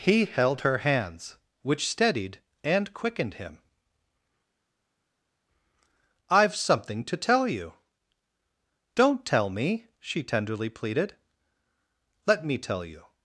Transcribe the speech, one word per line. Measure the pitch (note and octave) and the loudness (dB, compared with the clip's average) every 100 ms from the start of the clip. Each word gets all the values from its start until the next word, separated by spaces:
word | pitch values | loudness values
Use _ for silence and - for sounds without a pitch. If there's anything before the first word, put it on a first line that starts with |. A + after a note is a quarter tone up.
He | - A3 | 4 2
held | G#3 - B2+ C#3 | 2 2 2 2
her | C#3 C3 | 0 0
hands, | D3 C3+ F#2 E2 - - _ _ | 2 0 0 -8 -18 -20 _ _
which | B2+ D3 - | -4 -2 -2
steadied | - A3+ C#3 F#2+ G2 _ _ | 0 0 0 -6 -10 _ _
and | D3 F#3+ G3+ | 0 0 -2
quickened | - A#3 A3+ A#2+ | -6 -6 -4 -6
him. | - F2 D2+ _ _ _ _ _ _ _ _ _ _ _ _ _ _ _ _ _ _ _ _ _ _ _ _ _ _ _ | -6 -14 -16 _ _ _ _ _ _ _ _ _ _ _ _ _ _ _ _ _ _ _ _ _ _ _ _ _ _ _
"I've | F#3+ G#3+ - | 4 4 2
something | - C3+ - A2 | 0 0 0 -8
to | - F3 | -6 -4
tell | - B3+ B3+ | 2 2 2
you." | G#2+ E2 - _ _ _ _ _ _ _ _ _ _ _ - | -4 -8 -16 _ _ _ _ _ _ _ _ _ _ _ 4
"Don't | C4+ C4+ | 4 4
tell | - B2 G2+ | 0 0 0
me!" | F#2+ D3 A3+ _ _ | -2 -2 -4 _ _
she | - - | -8 -8
tenderly | B2+ A2+ G#2+ G#2+ A2+ | -2 -2 -2 -4 -6
pleaded; | - A2+ A2+ G3+ - _ _ _ _ _ _ _ _ _ _ - | -6 -4 -2 -4 -8 _ _ _ _ _ _ _ _ _ _ 0
"let | G#3 | 0
me | D#3 B2+ | 0 -4
tell | - F#2+ | -2 -6
you. | F2 D#2 - _ | -6 -14 -20 _